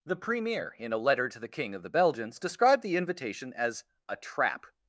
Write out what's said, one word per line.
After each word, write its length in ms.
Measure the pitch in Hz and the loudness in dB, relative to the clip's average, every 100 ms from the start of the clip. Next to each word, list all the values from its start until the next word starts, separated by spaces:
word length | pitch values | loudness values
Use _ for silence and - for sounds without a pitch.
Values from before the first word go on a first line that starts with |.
The 120 | 156 | -4
Premier, 600 | 180 208 233 226 208 - - | -6 -2 -2 -2 -4 -6 -10
in 120 | 113 | -4
a 60 | 110 | 2
letter 320 | 127 127 127 | 4 4 2
to 80 | 117 | -4
the 100 | 113 | -10
King 280 | - 117 | -6 -6
of 80 | 95 | -6
the 60 | 90 | -2
Belgians, 500 | 160 180 113 113 - | 4 4 2 -8 -6
described 440 | 180 - 247 269 | -8 4 6 6
the 140 | 214 175 | 2 0
invitation 560 | 175 175 120 95 127 | 0 -4 -6 -6 -10
as 320 | - 120 113 _ _ - | -2 -2 -4 _ _ -12
a 80 | 101 | -10
trap. 500 | - - 120 64 - _ | -8 0 0 0 -14 _